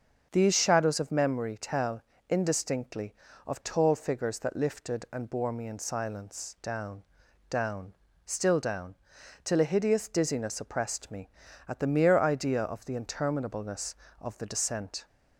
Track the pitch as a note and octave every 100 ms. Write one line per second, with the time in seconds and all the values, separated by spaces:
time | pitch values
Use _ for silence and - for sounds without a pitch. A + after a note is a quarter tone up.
0 | _ _ _ F#3 G3 F#3 - E3+ D#3+ D3
1 | C#3+ D3+ C#3+ B2+ A2+ G#2+ - C#3+ B2 A2+
2 | _ _ _ F3+ E3+ D#3 - B2+ A#2+ A2
3 | G#2 _ - - - - - - D#3+ D3+
4 | - B2+ A#2 - - - C#3+ - - A#2+
5 | - B2+ A2+ B2 A#2+ A#2 A2+ G#2+ - A#2
6 | A2+ G#2 G2+ - - - A#2 A2+ G2+ G2+
7 | _ _ _ _ _ B2+ A2 G2+ F#2 _
8 | _ _ - - F#3 E3+ A#2+ G2 F2+ -
9 | _ - - - - E3+ D3+ G3 G#3+ G#3+
10 | - E3+ D#3 C3+ G#2+ - G#2+ - A2+ -
11 | - G2+ F#2+ _ - - - B2 C#3 D3+
12 | E3 F#3 D3+ C#3 C#3 B2 A2 A2+ - B2
13 | A#2 - C#3+ D3 A#2 G#2+ G#2 G2+ - -
14 | - - A#2+ - A2 A2+ - A2+ G2 -
15 | - _ _